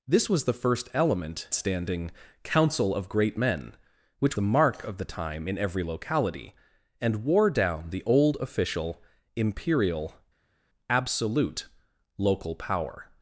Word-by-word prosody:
This 195 +6 +4
was 180 -9 +2
the 125 - +2
first 125 0 0
element 90 - 0
standing 90 -3 -2 0.3
"Council 155 -11 +3
of 100 -2 -4
Great 105 0 +1
Men" 110 - -1 0.4
which 140 -4 +1
the 105 - -2
mark 135 +10 +4
of 105 -3 -8
the - - -4
time 80 0 -7
in 95 - -2
every 95 -2 -2
locality 80 -1 -3 0.5
and 110 -1 -1
wore 205 +8 +6
down 85 - 0
the 95 - -5
old 145 +4 +5
official, 85 +1 -3 0.3
imperial, 105 - 0 0.7
absolute, 120 -3 +1 0.5
local 95 -5 0
power. - - -5
105 Hz, 130 wpm, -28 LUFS, 90-130 Hz, 0.7 s, wore